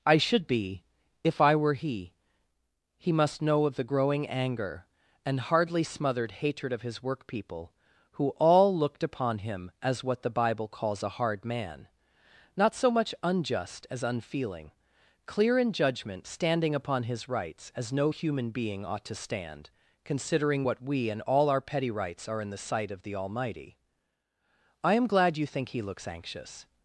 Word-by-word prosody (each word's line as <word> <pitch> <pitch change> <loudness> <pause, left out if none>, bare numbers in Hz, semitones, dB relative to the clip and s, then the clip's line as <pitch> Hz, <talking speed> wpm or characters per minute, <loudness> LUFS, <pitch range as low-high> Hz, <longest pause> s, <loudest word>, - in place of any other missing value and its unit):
"I 155 +1 +9
should 175 +2 +4
be, 95 -8 -1 0.4
if 165 0 +2
I 150 0 +9
were 150 -1 +3
he. 110 - -6 0.8
He 180 - 0
must 150 -2 +2
know 150 -1 +4
of 145 -3 0
the 135 - -1
growing 140 +3 +1
anger 130 -2 -3 0.4
and 135 -1 0
hardly 165 +5 +3
smothered 130 -7 -2
hatred 135 +5 -3
of 120 - -4
his 120 -2 -8
workpeople, 110 -10 -7 0.4
who 140 -2 0
all 180 +7 +7
looked 145 -1 -1
upon 125 -7 -1
him 95 -4 -8
as 130 -2 -1
what 130 -1 -2
the 125 - -1
Bible 115 -2 +1
calls 105 -2 -4
a 100 -3 -4
'hard 110 -5 -1
man,' 110 - -6 0.7
not 215 +3 +5
so 255 - +4
much 230 -2 +2
unjust 175 -1 -1
as 130 - -6
unfeeling; 120 - -4 0.6
clear 235 +5 +4
in 240 -3 +3
judgment, 110 - -1
standing 165 -2 +1
upon 135 -2 -1
his 120 -1 -6
'rights' - - -5
as 125 +1 -6
no 140 +2 +3
human 150 -6 -1
being 105 -4 -4
ought - - -6
to - - -8
stand, 75 0 -8 0.4
considering 145 -1 +1
what 125 -1 -1
we 130 -4 -1
and 110 0 -6
all 140 +5 +4
our 135 -1 +3
petty 135 -4 -2
rights 100 -5 -6
are 110 0 -3
in 105 - -7
the 100 - -9
sight 105 +2 -3
of 95 -2 -11
the 100 -1 -7
Almighty. 100 +3 -6 1.1
I 195 +6 +6
am 245 +1 +4
glad 180 -6 +5
you 150 - 0
think 135 -2 -5
he 125 - -4
looks 100 -4 -8
anxious. 85 -1 -10
130 Hz, 170 wpm, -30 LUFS, 110-150 Hz, 1.1 s, I